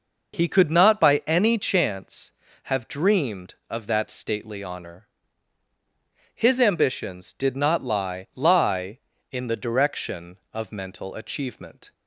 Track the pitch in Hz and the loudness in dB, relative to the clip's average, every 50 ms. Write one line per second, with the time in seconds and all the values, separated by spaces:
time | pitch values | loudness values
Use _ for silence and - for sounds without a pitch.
0 | _ _ _ _ _ _ - - 170 160 - 196 170 147 160 170 185 214 214 - | _ _ _ _ _ _ -2 -2 -2 2 4 2 2 4 6 6 6 6 6 6
1 | - 147 147 - _ - 160 175 202 226 233 220 - - - 180 147 113 98 95 | 4 4 4 4 _ 0 0 2 2 2 2 0 0 0 0 0 0 0 -2 -6
2 | 95 _ - - - - _ _ _ _ _ _ _ - 135 131 120 _ - 139 | -10 _ -12 -12 -12 -12 _ _ _ _ _ _ _ -4 -4 -4 -4 _ -6 0
3 | 160 196 214 190 147 120 104 92 90 - - _ _ _ 110 117 104 104 110 107 | 2 2 4 4 2 -2 -4 -6 -10 -14 -16 _ _ _ -8 -8 -2 0 0 0
4 | 107 - - - - - 107 104 - 107 107 101 98 92 90 90 87 85 85 92 | 0 -2 -4 -4 -2 -2 -2 -2 -2 -8 -8 -6 -6 -6 -8 -8 -10 -12 -16 -18
5 | 107 _ _ _ _ _ _ _ _ _ _ _ _ _ _ _ _ _ _ _ | _ _ _ _ _ _ _ _ _ _ _ _ _ _ _ _ _ _ _ _
6 | _ _ _ _ _ _ _ - - 247 254 254 247 214 180 151 147 131 - - | _ _ _ _ _ _ _ 2 2 2 4 6 4 4 4 4 2 2 2 -2
7 | 120 101 90 92 90 - - _ 135 135 123 135 143 151 170 160 131 123 110 101 | -6 -8 -8 -8 -10 -12 -6 _ 0 0 0 2 0 2 0 0 0 0 -2 0
8 | 95 92 90 92 95 _ _ 131 131 165 185 175 131 107 95 92 92 95 113 _ | 0 -2 -6 -8 -10 _ _ 0 4 4 4 6 4 2 0 -2 -4 -8 -12 _
9 | _ _ _ _ _ _ - 127 127 117 117 107 110 120 117 127 139 143 - - | _ _ _ _ _ _ -8 -6 -2 -2 -4 -2 -2 -2 2 2 2 0 0 -6
10 | - - 101 85 85 87 90 _ _ _ - 110 110 - 110 101 95 92 92 - | -6 -6 -6 -8 -10 -14 -18 _ _ _ -8 -8 -8 -6 -6 -8 -8 -8 -8 -8
11 | 98 95 - 107 110 - - - 139 127 110 _ 92 82 - _ - - _ _ | -8 -8 -8 -10 -10 -8 -6 -6 -6 -6 -8 _ -16 -16 -16 _ -20 -20 _ _
12 | _ | _